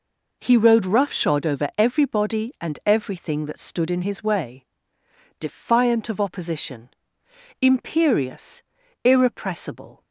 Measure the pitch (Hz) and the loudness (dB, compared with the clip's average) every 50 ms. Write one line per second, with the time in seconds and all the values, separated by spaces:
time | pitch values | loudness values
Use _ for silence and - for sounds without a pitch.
0 | _ _ _ _ _ _ _ _ - - 247 233 202 226 226 226 185 185 190 240 | _ _ _ _ _ _ _ _ 2 4 4 6 8 6 6 6 4 2 0 0
1 | 285 - - - - 185 147 143 - 160 143 131 147 - _ - 214 247 - - | 0 0 -2 -2 0 0 0 0 0 -2 -2 -2 -4 -4 _ 0 0 2 2 0
2 | - - - 208 208 214 226 220 220 233 - _ - 165 147 - _ 208 214 226 | 0 0 0 -2 -2 0 -2 -4 -4 -6 -8 _ -6 -6 -6 -2 _ 2 2 2
3 | - - 190 175 - - 151 151 151 143 - - - - - 190 165 160 175 180 | 0 -6 -8 -8 -4 -4 -4 -4 -4 -6 -6 -6 -6 -4 -2 -2 -2 -2 -2 -4
4 | 175 202 202 - - 214 214 190 139 117 127 131 _ _ _ _ _ _ _ _ | -2 -4 -6 -4 -2 0 0 0 -2 -6 -12 -20 _ _ _ _ _ _ _ _
5 | _ _ _ _ _ _ _ _ 160 147 - - - - 233 240 247 240 240 226 | _ _ _ _ _ _ _ _ -8 -8 -8 -10 0 2 2 4 4 2 0 -2
6 | - - 202 180 202 185 - - 165 175 165 147 - - 131 92 120 _ _ _ | -2 -6 -4 -4 -4 -4 -4 -8 -6 -4 -4 -4 -6 -8 -10 -12 -14 _ _ _
7 | _ _ _ _ _ _ _ - - - _ _ 262 262 262 247 - - - 320 | _ _ _ _ _ _ _ -20 -20 -20 _ _ 2 2 2 2 -2 -4 0 2
8 | 330 302 233 156 131 127 - - - - - - _ _ _ _ _ _ _ _ | 2 4 2 2 0 -2 -6 -10 -10 -10 -12 -12 _ _ _ _ _ _ _ _
9 | _ 254 262 254 254 247 _ - - 196 180 - - - 120 127 135 - - _ | _ 4 4 6 4 2 _ -4 -8 -8 -6 -6 -6 -8 -8 -10 -16 -18 -20 _
10 | _ _ | _ _